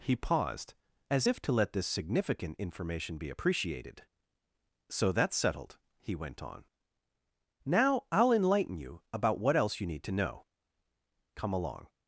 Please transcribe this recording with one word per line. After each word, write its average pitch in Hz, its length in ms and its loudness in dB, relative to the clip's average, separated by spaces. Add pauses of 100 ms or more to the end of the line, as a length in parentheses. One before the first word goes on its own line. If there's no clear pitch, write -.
He 127 140 2
paused, 90 580 -2 (360)
as 135 180 2
if 247 160 2
to - 120 0
let 113 200 4
this 95 140 0
significant 92 720 -2
information 85 600 -4
be 73 120 -6
appreciated. - 720 -4 (840)
"So 98 220 2
that's 117 240 2
settled," - 440 -2 (220)
he 98 140 -4
went 76 260 -8
on. 52 240 -12 (1000)
"Now 247 480 2
I'll 233 200 6
enlighten 190 460 2
you 71 240 -10 (100)
about 107 280 0
what 139 160 2
else 110 240 0
you 95 60 -2
need 78 180 -6
to 95 120 -2
know... 80 300 -2 (880)
Come 101 180 -2
along." 78 360 -4 (180)